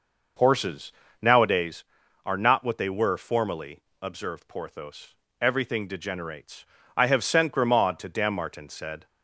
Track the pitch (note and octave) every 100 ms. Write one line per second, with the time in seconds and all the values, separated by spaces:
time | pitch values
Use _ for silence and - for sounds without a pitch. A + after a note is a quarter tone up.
0 | _ _ _ - B2+ C3+ G2 D2 - _
1 | _ _ A2+ B2 G#2+ F#2 E2+ - _ _
2 | _ _ - F#2+ A#2 B2+ B2 A2+ G2 G2
3 | A2 F2 - A#2 G#2 E2 D2 D2 _ _
4 | F#2+ F2 G2+ E2 _ F#2 D#2+ - D2 -
5 | - _ _ _ B2 C3 B2 A#2 G2 F#2
6 | G2 F2+ E2 D2+ - - _ _ _ -
7 | B2 C3+ - E3 E3 C#3 A#2+ A#2+ F#2+ F2
8 | F#2+ G#2+ G#2+ G2 E2 - D2 - D#2 D#2
9 | _ _